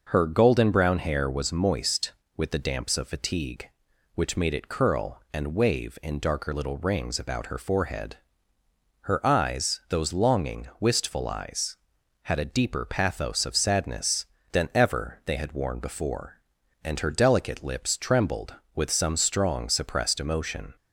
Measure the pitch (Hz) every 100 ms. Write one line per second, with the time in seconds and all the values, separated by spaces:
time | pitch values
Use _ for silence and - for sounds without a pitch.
0 | - 95 80 80 117 120 110 98 90 90
1 | 78 71 67 67 69 82 95 67 - -
2 | - _ _ - 80 76 69 65 60 -
3 | 69 76 - 87 67 60 - _ _ _
4 | _ - 82 - 82 71 - - 127 67
5 | 50 - _ 76 73 85 120 69 55 -
6 | 80 73 78 73 - 73 67 67 90 98
7 | 60 64 - 62 - - - 95 87 52
8 | 52 - _ _ _ _ _ _ _ _
9 | - 98 127 135 67 64 - - _ 85
10 | 80 87 120 117 69 57 58 - 113 120
11 | - 67 60 52 50 - - - _ _
12 | _ _ - - 73 127 120 69 - -
13 | 92 - 71 - - - - 98 - 58
14 | - - - _ _ - - 120 120 60
15 | 57 - - 69 73 73 65 62 58 -
16 | 76 60 - - _ _ _ _ 78 76
17 | 78 - 127 110 - 71 69 64 - -
18 | - 127 104 57 - - _ - 76 -
19 | 80 80 - 98 98 65 58 - 73 69
20 | 57 - 71 80 78 - - - _